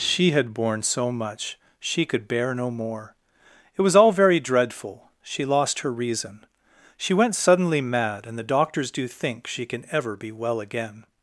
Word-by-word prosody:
She 180 Hz, -2 st, +4 dB
had 135 Hz, -7 st, +1 dB
borne 110 Hz, -1 st, -2 dB
so 120 Hz, +2 st, 0 dB
much; 110 Hz, -3 st, -7 dB, 0.2 s
she 165 Hz, -2 st, -1 dB
could 105 Hz, -, -3 dB
bear 120 Hz, +2 st, -1 dB
no 125 Hz, 0 st, -4 dB
more. 110 Hz, -2 st, -8 dB, 0.6 s
It 190 Hz, -, +2 dB
was 195 Hz, -1 st, +4 dB
all 215 Hz, +3 st, +10 dB
very 190 Hz, -3 st, +5 dB
dreadful; 125 Hz, -4 st, -2 dB
she -, -, -5 dB
lost 140 Hz, 0 st, +1 dB
her 145 Hz, -, -3 dB
reason; 115 Hz, -3 st, -5 dB, 0.5 s
she -, -, -1 dB
went 220 Hz, +2 st, +4 dB
suddenly 180 Hz, -5 st, +4 dB
mad; 115 Hz, -5 st, -2 dB
and 115 Hz, 0 st, -10 dB
the -, -, -7 dB
doctors 140 Hz, +1 st, 0 dB
do 130 Hz, -1 st, -4 dB
think 125 Hz, -1 st, -6 dB
she 125 Hz, -, -6 dB
can 120 Hz, 0 st, -8 dB
ever 145 Hz, -9 st, -2 dB
be 110 Hz, +2 st, -12 dB
well 115 Hz, +1 st, -4 dB
again. 110 Hz, +1 st, -8 dB
125 Hz, 180 wpm, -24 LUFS, 115-150 Hz, 0.6 s, all